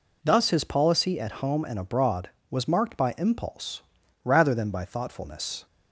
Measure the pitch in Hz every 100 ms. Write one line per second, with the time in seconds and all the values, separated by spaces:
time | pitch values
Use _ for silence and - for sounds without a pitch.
0 | _ _ 147 214 - 160 - 143 160 170
1 | - 160 107 - 135 151 156 107 92 127
2 | 131 90 90 _ _ 131 139 175 226 -
3 | 127 - 208 233 - - - - _ _
4 | _ _ 123 143 151 117 104 92 90 120
5 | 123 - 76 76 - - - _ _